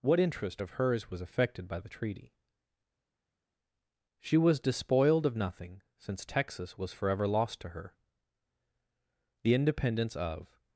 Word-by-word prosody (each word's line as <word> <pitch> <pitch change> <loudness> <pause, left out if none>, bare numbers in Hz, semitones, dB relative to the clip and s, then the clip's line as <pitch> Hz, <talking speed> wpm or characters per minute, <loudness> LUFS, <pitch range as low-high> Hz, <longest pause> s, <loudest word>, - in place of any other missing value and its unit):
What 150 +7 +4
interest 105 - 0
of 95 -2 -8
hers 125 -3 0
was 90 -1 -8
affected 95 0 -1
by 85 - -6
the 110 - -16
treaty? 105 -4 -8 1.9
She 155 - +2
was 165 -4 +5
despoiled 135 +5 +4
of 130 -6 +1
nothing, 90 -2 -6 0.2
since 95 -2 -8
Texas 100 -9 -4
was 95 -2 -6
forever 100 +1 0
lost 110 +3 0
to 85 - -10
her. - - -13 1.5
The 115 +2 +5
independence 125 -5 +1
of 85 -2 -7
110 Hz, 135 wpm, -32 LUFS, 95-130 Hz, 1.9 s, was